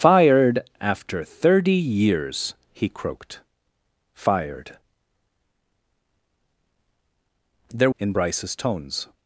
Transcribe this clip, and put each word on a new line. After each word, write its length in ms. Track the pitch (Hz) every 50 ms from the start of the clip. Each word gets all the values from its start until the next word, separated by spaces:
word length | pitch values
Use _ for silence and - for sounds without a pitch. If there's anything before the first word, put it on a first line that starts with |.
"Fired 640 | - 160 185 185 170 147 131 135 131 123 120 123 - _ _ _
after 420 | 98 104 98 - - - - 87 76
thirty 520 | - - - - 165 185 196 180 196 190
years!" 800 | 185 170 135 107 101 104 104 92 78 71 67 65 - - - - _ _ _ _
he 160 | - 110 101
croaked. 520 | _ - - 82 67 _ - _ - - _ _ _ _ _ _ _ _ _ _ _ _ _ _ _
"Fired!" 640 | - - 110 98 92 78 73 69 64 65 - - _ _ _ _ _ _ _ _ _ _ _ _ _ _ _ _ _ _ _ _ _ _ _ _ _ _ _ _ _ _ _ _ _ _ _ _ _ _ _ _ _ _ _ _ _ _ _ _ _ _ _ _ _ _ _ _ _ _ _
There 220 | - 117 127 131 131
in 160 | _ 101 101
Bryce's 460 | 92 95 87 85 - - - - -
tones. 500 | - - 127 104 82 71 69 - - - _ _ _ _